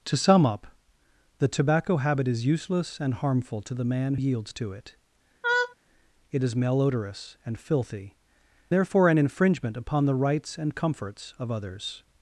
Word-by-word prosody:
To 145 - 0
sum 180 +2 +7
up, 105 -4 -4 0.7
the 140 - +3
tobacco 160 +7 +2
habit 140 -1 0
is 120 -1 -1
useless 165 +4 -1
and 135 -4 -1
harmful 125 -4 -2
to 115 +5 -9
the 125 0 -4
man 130 +3 -1
yields 130 -5 -2
to 110 -6 -7
it; 100 - -17 1.4
it 140 -3 -1
is 125 -2 -1
malodorous 125 -5 -1
and 115 -2 -6
filthy, 110 -10 -4 0.6
therefore 190 0 +5
an 160 - +5
infringement 145 -4 +2
upon 140 +4 -1
the 140 -1 +2
rights 140 +4 -1
and 150 -1 -3
comforts 120 -11 -5
of 125 -2 -6
others. 105 -3 -7
135 Hz, 150 wpm, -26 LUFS, 120-150 Hz, 1.4 s, sum